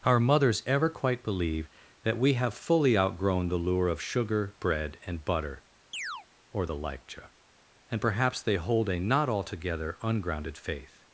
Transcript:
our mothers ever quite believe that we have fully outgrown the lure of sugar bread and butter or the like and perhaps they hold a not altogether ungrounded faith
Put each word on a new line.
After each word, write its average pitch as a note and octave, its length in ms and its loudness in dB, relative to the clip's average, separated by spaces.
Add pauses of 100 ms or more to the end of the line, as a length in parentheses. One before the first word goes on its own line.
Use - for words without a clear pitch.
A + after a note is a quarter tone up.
our B2 160 6
mothers B2+ 460 4
ever C#3+ 240 2
quite B2+ 340 -2
believe E2 460 -2 (340)
that A2 140 0
we C3 160 4
have B2 220 0
fully C#3+ 420 4
outgrown F#2 520 2
the F2 80 0
lure F2+ 300 2
of E2+ 140 -2
sugar G#2+ 580 -2
bread D#2 460 -2
and E2+ 180 -6
butter D2+ 400 -2 (880)
or G2 140 -2
the D#2 140 -4
like D2 420 -10 (720)
and A2 100 -2
perhaps A#2+ 400 0
they G#2+ 140 0
hold G2+ 340 0
a F2 120 0
not C3 280 0
altogether E2+ 720 -4
ungrounded E2 560 -4
faith - 460 -10 (100)